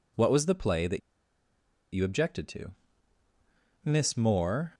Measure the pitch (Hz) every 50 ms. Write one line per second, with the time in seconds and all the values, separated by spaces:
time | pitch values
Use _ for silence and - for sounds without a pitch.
0 | _ _ _ - 113 - 127 147 147 165 190 185 - 107 87 80 85 87 92 -
1 | _ _ _ _ _ _ _ _ _ _ _ _ _ _ _ _ _ _ - 92
2 | 95 95 98 - 156 170 - - 80 - - - - 95 92 _ _ _ _ _
3 | _ _ _ _ _ _ _ _ _ _ _ _ _ _ _ _ _ 156 147 151
4 | 139 - - 123 113 113 104 90 85 87 104 135 165 165 -